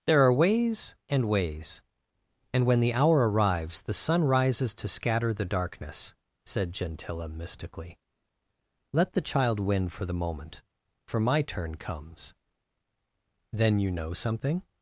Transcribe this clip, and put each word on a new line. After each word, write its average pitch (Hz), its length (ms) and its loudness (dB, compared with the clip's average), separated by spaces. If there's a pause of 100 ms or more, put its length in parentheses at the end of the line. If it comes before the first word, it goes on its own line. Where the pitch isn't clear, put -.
"There 151 160 6
are 127 100 6
ways 220 600 2 (140)
and 127 200 2
ways, 82 520 -2 (680)
and 127 140 2
when 120 140 4
the 120 140 2
hour 135 360 4
arrives, 92 540 0
the - 100 -4
sun 165 300 2
rises 131 500 2
to - 140 -6
scatter 113 440 0
the 101 140 -2
darkness," 90 720 -6 (280)
said 92 280 -2
Gentilla 82 580 -6
mystically. 82 720 -8 (920)
"Let 165 220 0
the - 80 0
child 120 380 0
win 95 300 0
for 90 180 -6
the 87 140 -4
moment, 76 420 -8 (420)
for - 140 -4
my 131 240 2
turn 82 320 -6
comes." 80 580 -10 (1160)
"Then 107 300 2
you 98 100 2
know 85 240 -4
something?" 139 480 -2 (200)